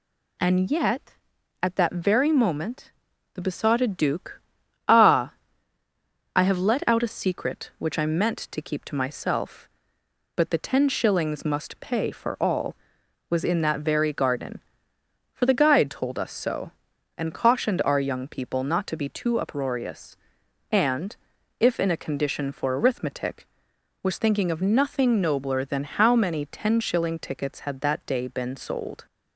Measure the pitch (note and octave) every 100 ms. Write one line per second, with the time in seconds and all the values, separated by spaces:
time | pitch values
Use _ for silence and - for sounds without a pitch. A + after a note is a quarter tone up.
0 | _ _ _ _ F3+ F#3 F#3+ D#4 A3 B3
1 | - _ _ _ _ _ F#3 - F3+ F3
2 | F3+ A3 D4 D4+ G#3+ D3 F#3 B3+ - _
3 | _ _ _ - F3+ - A3 A#3 B3 F#3
4 | C#3+ D#3 - - _ _ _ _ - A#3
5 | G3+ C3+ B2+ _ _ _ _ _ _ _
6 | _ _ _ F#3 F#3 F#3 F#3 C4+ - A3+
7 | A3+ - F#3+ F3+ - - - _ D#3+ -
8 | D#3 D#3+ A3 - - - - C#3+ - C#3+
9 | C3 - - A#2+ - - - _ _ _
10 | _ _ _ - E3 D#3+ - C4 C#4+ -
11 | A3 F#3+ D#3 D3 D3+ D3+ - - - A#3+
12 | B2+ - - - F3+ C3 - - _ _
13 | _ _ _ E3 E3+ E3+ D#3 D3+ D3+ D3+
14 | D#3 D3 C3 B2 - - _ _ _ _
15 | _ _ _ _ B3 B3+ D4+ C4 D3 -
16 | B2 G#2 F#2+ - - - - _ _ _
17 | _ - D#3+ - A#3 B3 - F3+ - C#3+
18 | C3+ B2+ C3 - B2+ C3 C3+ F3 - D3+
19 | C#3 - A#3+ A#3 - D3 C3+ B2 F#2+ D#2
20 | - - _ _ _ _ _ G#3 C#3+ C3
21 | F#3+ - _ _ _ _ B3 - G3 E3
22 | - C#3+ D3 - C#3 - C3+ C3 A3+ -
23 | D3+ - F2+ - - _ _ _ _ _
24 | F#3+ - A3 G#3 F3+ D#3+ F#3+ A3+ C#4 -
25 | B3+ A3+ E3+ C#3+ C3+ C3 C3+ C#3 C#3+ -
26 | A3 A#3+ F#3+ D#3+ D3 - G#3 A3+ - F3
27 | E3 E3 - C3+ C#3 - - C3+ D3 D3
28 | - B2+ B2+ B2+ B2 C3 - - - -
29 | - _ _